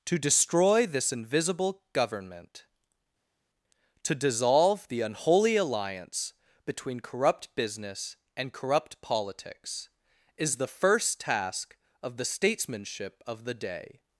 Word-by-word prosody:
To 175 Hz, -, 0 dB
destroy 180 Hz, +9 st, +6 dB
this 135 Hz, -, 0 dB
invisible 175 Hz, +11 st, -1 dB
Government, 95 Hz, -7 st, -4 dB, 1.4 s
to -, -, +1 dB
dissolve 140 Hz, -, +4 dB
the 120 Hz, -2 st, -4 dB
unholy 170 Hz, -, +4 dB
alliance 100 Hz, -, -2 dB, 0.3 s
between 125 Hz, -2 st, -7 dB
corrupt -, -, 0 dB
business 105 Hz, -3 st, -5 dB, 0.2 s
and 130 Hz, -1 st, -5 dB
corrupt 150 Hz, +4 st, -1 dB
politics, 100 Hz, -3 st, -6 dB, 0.5 s
is 155 Hz, -4 st, +1 dB
the 130 Hz, -1 st, -2 dB
first 205 Hz, +4 st, +3 dB
task 95 Hz, 0 st, -3 dB, 0.3 s
of 125 Hz, -1 st, -8 dB
the 125 Hz, -, -3 dB
statesmanship 120 Hz, -, -2 dB
of 115 Hz, 0 st, -10 dB
the 125 Hz, -, -4 dB
day. 115 Hz, -, -10 dB
130 Hz, 110 wpm, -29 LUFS, 110-175 Hz, 1.4 s, destroy